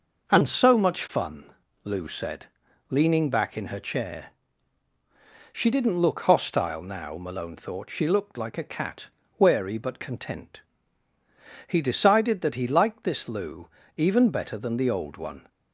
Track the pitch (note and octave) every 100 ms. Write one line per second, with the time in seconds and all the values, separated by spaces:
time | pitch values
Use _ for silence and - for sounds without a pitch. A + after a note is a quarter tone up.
0 | _ _ _ F#3 C#3+ - B3+ A#3 F#3+ -
1 | - - E2 D2+ - _ _ _ G2+ G2
2 | D#2 - E2 D#2 - _ _ _ _ C3+
3 | D#3+ D#3+ D3+ A#2 G2+ - F#2+ G2+ - C3+
4 | G2 D#2+ - _ _ _ _ _ _ _
5 | _ _ _ - - - A#3 C4+ A#3 F3
6 | E3+ - - E3 - - E2+ D#2+ F2+ F#2+
7 | D2+ D#2+ F2+ F#2 E2+ A2 - F#2 A2+ -
8 | D#3 G3+ G3 - A2+ - D3+ - G2 -
9 | - _ _ _ F#3+ B2 F#2+ A2+ B2+ B2+
10 | - A#2 - D#2+ - - _ _ _ _
11 | _ _ _ _ - - - F3 C3+ -
12 | G3+ G#3+ A3+ G3 D3+ C3+ A#2+ D3+ A3 -
13 | - C#3+ - G#2 E2 D#2+ - _ _ -
14 | E3 G#3+ B3 G#2+ - G#2+ A#2 A#2 B2+ G2
15 | D2+ D#2+ D2+ D2 - _ _